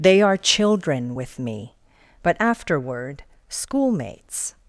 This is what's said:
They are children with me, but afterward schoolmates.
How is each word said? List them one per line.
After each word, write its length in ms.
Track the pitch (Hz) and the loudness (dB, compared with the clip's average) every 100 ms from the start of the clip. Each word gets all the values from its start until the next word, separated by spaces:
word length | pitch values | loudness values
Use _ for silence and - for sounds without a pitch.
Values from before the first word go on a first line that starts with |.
They 180 | 185 196 | 6 6
are 120 | 202 | 4
children 800 | 190 - - 180 214 170 135 120 | 2 0 2 2 2 0 -2 -4
with 260 | 123 123 - | -6 -8 -8
me, 340 | 120 107 107 _ _ _ _ _ | -8 -8 -12 _ _ _ _ _
but 160 | - - | -2 0
afterward 840 | 226 233 - 151 127 123 127 143 - _ _ | 0 -2 -2 -2 -2 -8 -10 -12 -18 _ _
schoolmates. 1080 | - - 269 269 196 107 - _ - - _ | -12 -4 0 2 0 -4 -12 _ -10 -10 _